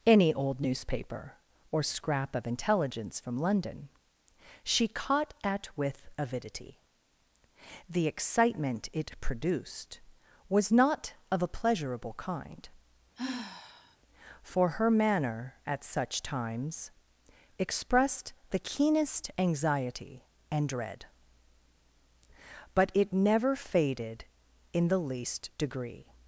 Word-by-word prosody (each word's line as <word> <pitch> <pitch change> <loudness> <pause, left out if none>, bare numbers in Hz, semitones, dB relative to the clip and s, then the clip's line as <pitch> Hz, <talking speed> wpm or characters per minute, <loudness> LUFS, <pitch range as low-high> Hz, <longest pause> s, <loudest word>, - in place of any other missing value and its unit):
Any 205 -8 +9
old 135 -2 -2
newspaper, 135 -2 -4 0.4
or 155 -1 +1
scrap 140 -2 -1
of 125 -1 -3
intelligence 125 - 0
from 125 -1 -6
London, 175 -3 -1 0.7
she 230 - +4
caught 280 +7 0
at 200 0 -2
with 140 -2 -4
avidity. 125 -6 -7 1.1
The 170 -2 +1
excitement 150 - +2
it 155 -2 -4
produced 140 +2 -4 0.5
was 205 +1 +4
not 260 +6 +5 0.2
of 190 -1 +2
a - - +2
pleasurable 145 - -1
kind, - - -8 1.8
for 180 -1 +3
her 225 +6 +2
manner 145 - +2
at 145 -1 -3
such 125 - 0
times 125 +3 -4 0.7
expressed 260 +2 +2 0.2
the - - 0
keenest 305 0 +2
anxiety 145 -7 -1 0.3
and 150 -1 +1
dread; 120 -5 -6 1.7
but 190 0 +5
it 200 0 +4
never 220 +8 +4
faded 135 - -1 0.5
in 170 0 +3
the 190 0 +4
least 130 -6 -4
degree. 125 -5 -6
155 Hz, 100 wpm, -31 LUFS, 130-205 Hz, 1.8 s, Any